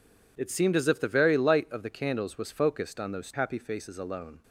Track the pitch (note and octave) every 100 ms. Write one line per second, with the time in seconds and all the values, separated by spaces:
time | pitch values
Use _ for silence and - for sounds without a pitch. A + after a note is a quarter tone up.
0 | _ _ _ - B2+ - F#3+ E3+ C3+ D#3
1 | A2+ B2+ D#3+ D3 C3+ D#3 - A#2 G#2+ -
2 | C#3 B2 G2 - A2 - D3+ D3 F2+ -
3 | G2+ G2 F2 - B2+ A#2+ - G#2+ - F#2
4 | F#2 F#2 D#2+ D#2+ _